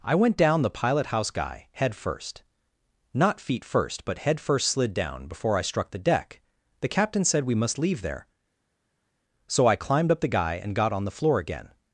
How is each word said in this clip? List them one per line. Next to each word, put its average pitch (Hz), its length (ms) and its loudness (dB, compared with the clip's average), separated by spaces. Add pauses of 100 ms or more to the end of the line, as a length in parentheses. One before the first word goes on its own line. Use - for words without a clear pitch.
I 135 120 2
went 220 200 4
down 156 280 4
the 107 80 2
pilot 131 360 0
house 110 220 -2
guy, 67 440 -6
head 127 220 -2
first - 480 -8 (680)
not 175 280 2
feet - 240 -4
first - 400 -2
but 95 140 -4
head 151 200 0
first - 300 0
slid 123 240 0
down 69 340 -4
before 107 300 -2
I 90 40 0
struck - 300 -4
the 98 80 -8
deck, 113 420 0 (380)
the 139 80 -4
captain 202 380 0
said 151 180 0
we 123 120 0
must 113 220 0
leave 156 240 -2
there. 71 240 -8 (1200)
So 131 180 2
I 107 100 6
climbed 160 360 0
up 160 100 2
the 156 60 0
guy 87 280 0
and 95 200 -6
got 110 180 0
on 101 120 -2
the 98 120 -8
floor 151 220 2
again. 76 320 -8 (220)